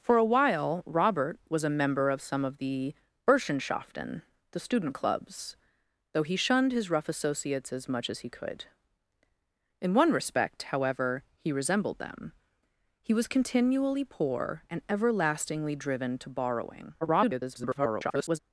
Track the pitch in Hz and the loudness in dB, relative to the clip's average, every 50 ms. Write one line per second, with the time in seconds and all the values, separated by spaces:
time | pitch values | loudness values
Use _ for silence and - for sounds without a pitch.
0 | _ - 240 226 226 220 233 262 285 269 190 151 147 143 160 180 - - 160 165 | _ 4 4 6 6 6 4 4 4 4 2 2 0 -2 -2 -4 -6 -2 2 4
1 | 175 220 202 147 131 151 - - _ _ 160 160 151 151 147 147 143 139 139 139 | 4 4 4 2 -2 -2 -4 -10 _ _ -2 0 0 2 2 2 2 2 2 2
2 | 135 139 135 131 - - 139 139 139 135 139 - 135 135 135 131 131 139 - _ | 2 2 0 -2 -4 -4 -2 -2 -2 -2 -4 -6 -6 -4 -4 -4 -4 -6 -8 _
3 | _ _ _ _ _ - 269 262 - - 147 135 - - - - - - - - | _ _ _ _ _ 6 6 6 4 0 -2 -2 -2 -2 -4 -4 -4 -8 -10 -10
4 | 65 - - 170 - _ _ _ _ _ - 175 - - 247 233 170 139 139 - | -8 -8 -8 -10 -12 _ _ _ _ _ -10 -10 -4 0 0 0 0 -2 -4 -2
5 | - 104 - - - - - - - - - _ _ _ _ _ _ _ _ _ | 0 0 0 -2 -6 -10 -14 -14 -12 -14 -14 _ _ _ _ _ _ _ _ _
6 | _ _ _ 160 156 151 185 175 - - 254 262 262 269 247 240 208 175 165 151 | _ _ _ -2 0 0 0 -2 2 2 4 4 4 2 0 -2 0 0 0 0
7 | - - 160 - - 151 147 - - 143 139 135 - - 135 131 - - 127 120 | 0 -2 -6 -2 -2 -2 -2 -2 -2 -2 -4 -4 -4 -6 -8 -8 -4 -4 -4 -4
8 | - - 104 - - 120 - - - - - - - - _ _ _ _ _ _ | -4 -6 -8 -8 -10 -12 -12 -8 -8 -8 -8 -10 -14 -20 _ _ _ _ _ _
9 | _ _ _ _ _ _ _ _ _ _ _ _ _ _ _ _ - 180 185 247 | _ _ _ _ _ _ _ _ _ _ _ _ _ _ _ _ -2 2 4 6
10 | 320 339 214 131 - - _ 127 107 - _ - - - - 135 135 131 131 - | 6 6 4 2 0 0 _ 0 0 0 _ -12 -8 -4 -2 0 0 0 0 0
11 | 131 127 127 135 - _ _ _ _ 165 143 139 135 131 185 214 - 110 - - | -2 -2 -2 -4 -8 _ _ _ _ -4 -2 0 0 0 0 0 0 -2 -4 -6
12 | - - - - - 160 _ _ _ _ _ _ _ _ _ _ _ _ _ _ | -10 -10 -10 -14 -14 -16 _ _ _ _ _ _ _ _ _ _ _ _ _ _
13 | _ - 220 220 233 - - 269 247 - - 247 240 254 262 269 269 269 269 277 | _ 0 0 0 0 0 0 0 0 2 2 2 4 4 2 2 0 0 0 -2
14 | 277 - - - 160 135 127 - - - - 160 - _ 170 170 _ - 202 202 | -4 -6 -2 -2 -2 0 0 -2 -2 -4 -6 -10 -10 _ -10 -8 _ -4 -2 2
15 | 220 240 226 196 165 151 151 156 - - 151 156 151 151 147 139 135 143 135 123 | 2 2 4 4 4 2 2 0 -4 -4 -4 -2 -2 -2 -4 -4 -2 -2 -2 -2
16 | 131 123 123 127 - 143 131 135 127 123 120 117 - - - - - - - _ | -2 -4 -4 -4 -8 -8 -4 -2 -2 0 0 -2 -4 -6 -10 -16 -18 -18 -6 _
17 | 165 156 160 180 220 233 127 123 127 127 - - 123 123 131 139 143 117 110 101 | 0 2 4 4 4 4 2 -2 -4 -8 -8 -6 -4 -4 0 0 0 0 0 -2
18 | - - - 139 - - 165 156 _ _ | -2 -2 -2 -2 -2 -2 -4 -4 _ _